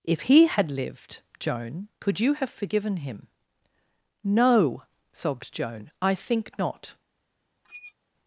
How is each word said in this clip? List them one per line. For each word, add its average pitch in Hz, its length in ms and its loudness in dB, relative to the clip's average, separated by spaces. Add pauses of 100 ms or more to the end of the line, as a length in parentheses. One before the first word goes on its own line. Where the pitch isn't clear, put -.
If 165 200 -2
he 311 240 8
had 165 240 0
lived, 127 500 -8 (180)
Joan, 131 500 -6 (100)
could 180 200 -2
you 247 140 2
have 269 160 -4
forgiven 202 480 -4
him?" 139 300 -10 (960)
"No," 202 600 4 (280)
sobbed - 420 -6
Joan; 117 380 -8 (100)
"I 190 140 2
think - 420 -6
not." - 380 -6 (1300)